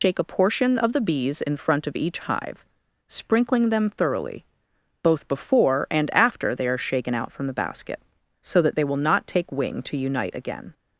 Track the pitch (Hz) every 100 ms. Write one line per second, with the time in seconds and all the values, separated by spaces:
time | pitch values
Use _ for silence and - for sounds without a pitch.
0 | 190 185 165 - 190 - 254 247 226 269
1 | 196 147 127 147 - 147 - 147 147 -
2 | 165 - - 113 - - _ _ _ _
3 | _ - - 220 240 240 233 220 214 -
4 | 160 104 65 50 _ _ _ _ _ _
5 | 165 156 - 139 - 262 147 135 - 156
6 | 151 - 233 - - 123 127 127 - 131
7 | 123 120 - - 135 127 90 - - -
8 | _ _ _ _ - 185 156 - 143 139
9 | 147 185 - 180 175 139 104 92 - 143
10 | 135 135 95 - - 87 - - _